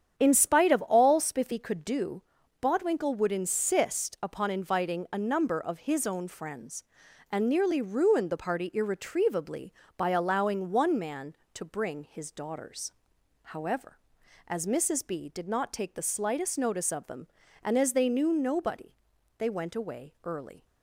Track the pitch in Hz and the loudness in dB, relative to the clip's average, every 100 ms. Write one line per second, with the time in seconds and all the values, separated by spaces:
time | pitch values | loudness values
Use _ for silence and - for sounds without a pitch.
0 | _ _ 277 269 - 294 349 254 - 226 | _ _ 6 6 6 6 6 4 6 6
1 | 262 311 - - 247 233 - 185 151 269 | 8 6 2 -2 -2 -4 -4 -6 -4 -2
2 | 190 107 _ _ _ _ 269 359 349 320 | -4 -6 _ _ _ _ 0 0 0 0
3 | 294 226 208 196 180 - - 370 202 - | -2 0 0 0 -2 0 2 2 2 -2
4 | - - 196 - 202 190 180 185 180 175 | -8 -6 -10 -4 -2 -2 0 -2 0 -4
5 | 180 202 214 302 285 160 - 165 - 311 | -4 -4 -2 0 0 0 -4 -6 -2 -2
6 | 233 185 180 - 156 139 110 - _ _ | 0 -4 -6 -8 -10 -10 -12 -14 _ _
7 | - - _ 202 226 311 392 320 196 214 | -20 -20 _ 0 2 2 2 0 -2 2
8 | 381 381 180 170 180 175 180 214 208 190 | 4 4 2 -4 -2 -4 -2 -2 -2 -4
9 | - 339 427 185 151 151 185 _ - - | -4 2 2 2 -4 -10 -12 _ -20 -4
10 | 180 180 180 190 208 196 185 214 330 277 | 2 2 2 2 2 0 0 2 2 2
11 | 160 143 143 - _ - 170 202 214 147 | -2 -8 -10 -14 _ -14 -10 -4 -4 -4
12 | 147 - 151 - 151 156 - - - _ | -10 -12 -12 -10 -8 -8 -10 -10 -12 _
13 | _ _ _ _ - 156 160 254 - _ | _ _ _ _ -12 -6 -2 -4 -6 _
14 | _ _ _ - - 175 170 285 - 302 | _ _ _ -20 -8 -4 0 0 0 -2
15 | - 170 147 - 175 226 269 - 185 - | -4 -8 -8 -10 -4 -4 -4 -6 -6 -4
16 | - - 208 269 370 - 240 180 - 156 | -6 -2 -2 -2 -2 -2 -2 -2 -4 -4
17 | - - - _ _ _ - 240 269 254 | -8 -14 -14 _ _ _ 0 2 2 2
18 | 254 247 311 320 262 320 277 - - _ | 2 2 2 2 0 0 -2 -6 -16 _
19 | _ _ _ _ 226 190 170 226 202 123 | _ _ _ _ -4 -2 -4 -6 -8 -10
20 | 143 _ 175 156 131 - _ _ | -14 _ -8 -8 -10 -18 _ _